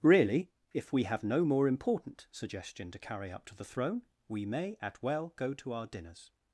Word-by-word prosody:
Really, 165 - +8 0.2
if - - -4
we 130 -2 +5
have 110 -2 -2
no 135 +12 +4
more 140 -2 +6
important 165 - 0
suggestion 90 - -8
to - - -13
carry 100 -4 -7
up 90 - -12
to - - -14
the 100 - -11
throne, 175 - -2 0.2
we 105 -2 -4
may 180 - -3
at - - -7
well 160 +3 -1
go 130 0 -1
to 135 -2 -8
our 115 -1 -4
dinners." 85 -7 -13
130 Hz, 200 wpm, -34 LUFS, 105-165 Hz, 0.2 s, Really